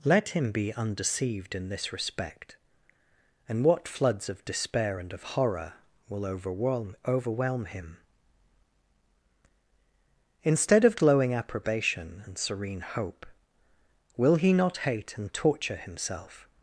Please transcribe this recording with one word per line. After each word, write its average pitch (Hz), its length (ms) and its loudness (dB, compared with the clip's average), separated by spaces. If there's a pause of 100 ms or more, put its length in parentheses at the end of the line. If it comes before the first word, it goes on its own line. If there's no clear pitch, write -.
"Let 139 260 4
him 135 220 -2
be 107 220 -2
undeceived 110 800 -4
in 92 160 -8
this - 240 -6
respect, - 640 -10 (920)
and 113 160 -2
what 160 240 4
floods 117 420 0
of 95 160 -10
despair 104 540 -4
and 90 140 -10
of - 240 -12
horror 92 380 0 (340)
will 101 180 -6
overwhelm 95 680 -4 (100)
overwhelm 127 600 -2
him! 82 320 -12 (2500)
Instead 202 420 6
of 226 100 6
glowing 135 400 6
approbation 101 920 -4
and 95 140 -12
serene 98 400 -6
hope, - 460 -6 (920)
will 143 220 6
he 185 160 6
not 185 260 4
hate 113 380 -4
and 104 160 -8
torture - 440 0
himself? - 720 -10 (140)